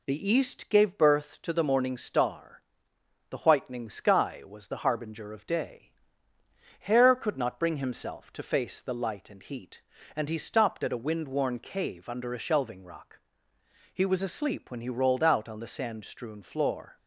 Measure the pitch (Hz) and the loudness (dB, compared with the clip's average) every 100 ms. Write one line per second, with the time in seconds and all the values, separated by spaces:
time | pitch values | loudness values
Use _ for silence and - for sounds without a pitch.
0 | - 147 196 240 262 - - 208 208 - | -4 -2 2 2 2 -2 2 4 4 6
1 | 151 147 147 - - 165 151 135 127 127 | 6 6 -2 -10 -2 0 2 2 0 -2
2 | - 156 147 165 - - _ _ _ _ | 0 2 2 -2 -18 -20 _ _ _ _
3 | _ _ _ 123 165 147 - 123 113 - | _ _ _ 0 4 4 2 -10 -4 0
4 | - 185 101 76 71 104 - 123 139 113 | 4 4 2 -6 -14 -16 -12 -2 0 0
5 | 113 110 104 107 - 165 104 - _ _ | -6 -10 -12 -12 -4 -4 -4 -12 _ _
6 | _ _ _ _ _ _ _ - - 226 | _ _ _ _ _ _ _ -16 2 6
7 | 254 254 220 151 123 - 170 151 131 123 | 6 6 -2 -2 -4 0 -2 0 -2 -2
8 | 110 82 - - - 143 120 - - 123 | -4 -8 -12 -12 -2 -2 -2 -6 -6 -4
9 | 117 104 - 98 - 135 92 - _ - | -4 -6 -14 -20 -12 -12 -12 -20 _ -20
10 | - - 147 160 - 226 208 - 131 117 | -12 -6 -4 -2 2 4 2 0 -4 -2
11 | 127 165 143 135 131 120 - 196 151 90 | -2 -2 -2 -2 0 -2 -6 -4 -4 -6
12 | - 123 123 123 - 151 117 95 90 78 | -8 -6 -6 -6 0 0 0 -10 -14 -16
13 | - - _ _ _ _ _ _ _ - | -18 -20 _ _ _ _ _ _ _ -2
14 | 190 185 190 - 294 139 - 120 120 120 | 0 2 0 0 -2 -2 -6 -8 -4 2
15 | 131 131 160 127 107 110 113 - 123 110 | 2 4 4 2 0 -8 -6 -4 -6 -6
16 | - - 113 104 - 151 139 90 - - | -10 -10 -10 -10 -10 0 0 0 -10 -20